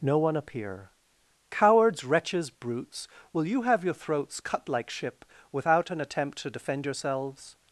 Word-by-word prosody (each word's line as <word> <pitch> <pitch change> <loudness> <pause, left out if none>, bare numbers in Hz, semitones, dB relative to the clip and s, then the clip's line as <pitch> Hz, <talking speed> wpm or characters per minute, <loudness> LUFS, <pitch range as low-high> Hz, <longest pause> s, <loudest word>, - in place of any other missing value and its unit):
No 145 0 +3
one 160 0 +3
appear. 100 -10 -7 0.6
"Cowards, 220 -6 +7
wretches, 165 +3 +1
brutes, 120 +1 -8 0.2
will 160 -3 0
you 250 +10 0
have 235 -6 +3
your 175 - +1
throats 150 -2 -3
cut - - -4
like - - -2
ship - - -7 0.3
without 160 +6 +3
an 170 -4 -4
attempt 145 0 -4
to 140 - -6
defend 140 +1 -5
yourselves? 135 -1 -5
150 Hz, 155 wpm, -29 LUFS, 135-170 Hz, 0.6 s, Cowards